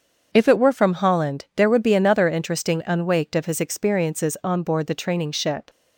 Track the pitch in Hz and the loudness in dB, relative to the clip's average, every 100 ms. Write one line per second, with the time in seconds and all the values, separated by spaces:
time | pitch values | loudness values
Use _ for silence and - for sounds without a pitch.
0 | _ _ _ 220 247 220 262 254 196 170 | _ _ _ 2 4 4 2 2 0 2
1 | 190 175 147 139 - - 208 240 220 196 | 0 0 -2 -6 -10 0 2 4 2 4
2 | 196 214 175 165 - 165 - 165 - 175 | 4 4 2 0 -4 -4 -2 -4 -2 -4
3 | 170 175 151 160 160 160 160 - 208 202 | 0 0 0 -4 -4 -4 -4 -2 0 0
4 | 160 156 156 - 185 180 170 160 151 156 | -2 -2 -4 -4 -4 -4 -2 -2 -2 -6
5 | - 175 151 - 160 143 - _ _ | -4 -4 -4 -4 -4 -6 -10 _ _